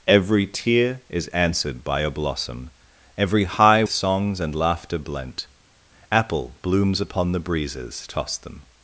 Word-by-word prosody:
Every 100 0 +5
tear 120 +2 +1
is 85 -2 -4
answered 85 -7 0
by 70 0 -1
a 75 - 0
blossom, 70 -4 -5 0.5
Every 100 +1 +3
high 110 +4 +7
songs 95 0 0
and 80 -2 -4
laughter 85 +1 -1
blent, 70 -3 -8 0.6
Apple - - 0
blooms 95 +1 +1
upon 90 -2 -2
the 90 - -1
breezes 75 -7 -5
toss - - -4
them. 70 - -17
85 Hz, 135 wpm, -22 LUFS, 75-100 Hz, 0.6 s, high